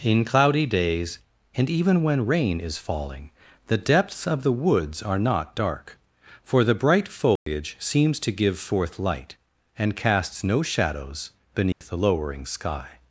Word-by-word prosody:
In 115 -1 +3
cloudy 140 +5 +5
days 85 - -1 0.3
and 130 +2 0
even 175 +2 +3
when 145 -6 +1
rain 125 - +1
is 80 -2 -6
falling 70 0 -7 0.4
the 110 - +2
depths 185 - +2
of 155 -5 -1
the 135 - +2
woods 110 - 0
are 95 -2 -1
not 100 -10 -1
dark, - - -4 0.4
for 130 -2 +4
the 120 +1 +4
bright 160 - +3
foliage 75 - -1
seems 150 0 +2
to 115 - 0
give 100 -3 0
forth 95 -3 -3
light 90 -9 -4 0.4
and 105 -1 -1
casts 100 -4 0
no 110 +10 +1
shadows 75 - -3 0.2
beneath 95 -3 -2
the 85 - -6
lowering 75 -8 -1
sky. 65 - -7
105 Hz, 155 wpm, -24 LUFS, 85-135 Hz, 0.4 s, cloudy